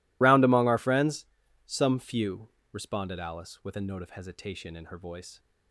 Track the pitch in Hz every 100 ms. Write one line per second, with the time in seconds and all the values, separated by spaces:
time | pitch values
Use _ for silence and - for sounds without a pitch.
0 | _ _ 131 135 131 123 120 117 - 131
1 | 151 147 _ _ _ _ _ - 139 131
2 | - 120 104 95 110 _ _ 104 - 104
3 | 95 90 85 82 - - 98 104 98 95
4 | - - 92 90 104 92 87 82 80 87
5 | 90 87 - - _ _ _